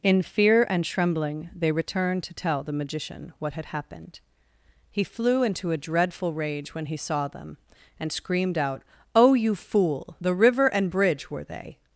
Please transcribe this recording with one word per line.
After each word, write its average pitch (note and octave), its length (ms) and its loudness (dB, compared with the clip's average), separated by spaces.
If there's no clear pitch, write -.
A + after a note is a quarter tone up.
In F#3+ 200 4
fear A3 440 4
and F3 160 0
trembling D#3+ 720 -2
they E3 160 0
returned F3+ 520 -2
to - 100 -14
tell D3 300 -2
the D3 100 -6
Magician D3 640 -8
what D3 160 -6
had D#3 120 -8
happened. D#3+ 540 -12
He G3+ 140 -2
flew B3 400 0
into F#3 280 -2
a E3 60 0
dreadful E3+ 560 0
rage D3+ 400 -4
when D#3 140 -6
he D3+ 100 -6
saw D3 300 -4
them, C#3 300 -12
and D#3+ 120 -6
screamed F3+ 460 -2
out, C#3 240 -4
'Oh, B3 200 8
you A3 220 2
fool! E3 640 0
the F3+ 140 2
river A#3+ 320 6
and G3 240 0
bridge F#3 420 0
were C#3+ 120 -8
they! - 360 -14